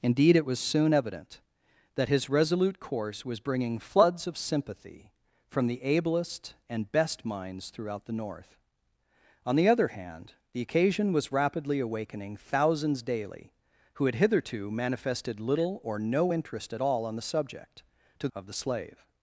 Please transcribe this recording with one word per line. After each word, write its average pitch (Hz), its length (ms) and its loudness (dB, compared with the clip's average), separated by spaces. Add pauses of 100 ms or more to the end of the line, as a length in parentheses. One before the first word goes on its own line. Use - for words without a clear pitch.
Indeed, 139 320 6
it 160 100 4
was 127 140 -4
soon 156 340 2
evident, 104 480 -2 (540)
that 131 140 0
his 139 200 0
resolute 175 500 2
course 107 460 -8
was 120 140 -6
bringing 123 380 -2
floods 175 480 4
of 170 120 -6
sympathy - 760 -6 (360)
from 127 200 0
the 120 160 -4
ablest 165 720 -2 (140)
and 110 220 -4
best 156 340 0
minds 92 440 -6
throughout 104 360 -8
the 113 80 -6
North. 104 440 -8 (880)
On 123 100 2
the 165 120 6
other 220 220 6
hand, 90 440 -12 (200)
the 123 80 -4
occasion 185 520 2
was 151 180 0
rapidly 143 480 0
awakening 110 580 -6
thousands 147 680 0
daily, 104 500 -6 (420)
who 143 100 0
had 123 100 2
hitherto 131 560 2
manifested 120 680 -4
little 156 440 0
or 107 160 -4
no 139 340 2
interest 156 400 -6
at 113 100 -6
all 127 240 0
on 110 100 -6
the 117 60 -8
subject, - 640 -6 (360)
to 143 160 -4
of 95 100 -12
the 101 80 -14
slave. 110 520 -6 (180)